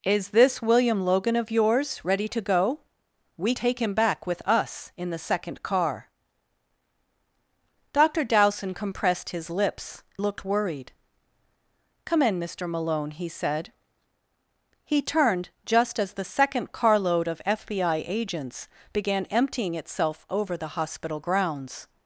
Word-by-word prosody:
Is 200 0 +1
this 240 +4 +6
William 230 -3 +4
Logan 190 +6 +2
of 235 -1 -1
yours 230 +6 +2
ready 195 +4 +1
to 230 - -3
go? 200 - +1 0.6
We 210 +8 +1
take 245 0 -1
him 210 -4 0
back 220 -1 +2
with 175 -1 -3
us 225 +2 0
in 180 0 -5
the 165 -1 -4
second - - -4
car." - - -1 1.8
Doctor 310 +2 +4
Dowson 205 -5 +3
compressed 190 -2 -1
his 170 -1 -6
lips 195 +3 -3 0.2
looked 205 -1 -3
worried. 190 -10 -2 1.1
"Come 330 -4 +3
in, 210 -8 +2
Mister 170 +1 -6
Malone," 160 -3 -2
he 170 +3 -7
said. 160 -1 -4 1.1
He 295 -2 +1
turned 240 - +2 0.2
just 235 +1 +3
as 205 -1 -1
the 195 -2 -7
second 275 -3 +2
carload 185 -7 +3
of 165 -1 -4
F 210 +2 -1
B 200 -3 -2
I 160 -2 0
agents 175 - -5 0.2
began 200 -2 0
emptying 235 -6 0
itself 155 0 -3
over 195 -2 -2
the 160 0 -8
hospital 155 0 -4
grounds. 160 -5 -2
195 Hz, 140 wpm, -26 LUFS, 175-230 Hz, 1.8 s, this